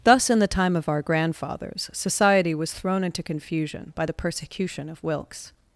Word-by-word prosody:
Thus, 250 +2 +8
in 235 -2 +5
the 200 - +5
time 185 -2 +2
of 160 -2 -2
our 150 -1 +1
grandfathers, 165 +6 -2
society 190 -4 +4
was 160 0 -3
thrown 190 0 -1
into 175 -1 -3
confusion 160 -1 -5
by 160 - -1
the 165 +1 -2
persecution 160 -2 -5
of 160 - -16
Wilkes. 155 -2 -6
170 Hz, 175 wpm, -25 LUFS, 160-190 Hz, -, Thus